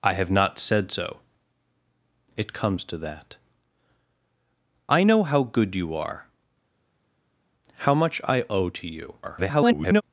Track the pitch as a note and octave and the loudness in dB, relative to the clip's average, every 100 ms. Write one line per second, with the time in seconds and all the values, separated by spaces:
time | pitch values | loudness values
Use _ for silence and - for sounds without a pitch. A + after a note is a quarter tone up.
0 | G2+ F#2 F2+ F#2+ G2 - - G#2+ F#2+ - | 0 0 2 4 2 0 0 0 0 -6
1 | E2+ - _ _ _ _ _ _ _ _ | -8 -10 _ _ _ _ _ _ _ _
2 | _ _ _ - A2+ - G#2+ F#2 - E2+ | _ _ _ -8 -8 -4 -2 -2 -6 -10
3 | D#2 D#2 - - _ _ _ _ _ _ | -10 -12 -18 -20 _ _ _ _ _ _
4 | _ _ _ _ _ _ _ _ - D3 | _ _ _ _ _ _ _ _ 0 4
5 | G3+ A3 E3 C#3+ A#2+ A#2+ G#2 F#2 E2+ D#2+ | 6 4 4 0 2 2 0 0 -4 -4
6 | - - - _ _ _ _ _ _ _ | -6 -8 -14 _ _ _ _ _ _ _
7 | _ _ _ _ _ _ _ - - D3 | _ _ _ _ _ _ _ -2 2 2
8 | D#3+ - - B2+ - G2 F2+ - F2 D#2+ | 2 -2 -2 -2 0 -2 -2 -4 -12 -12
9 | - - - - F#2+ D3+ A#3+ D2+ D#2+ G#3+ | -14 -14 -16 -6 -2 2 2 2 2 2
10 | - | 2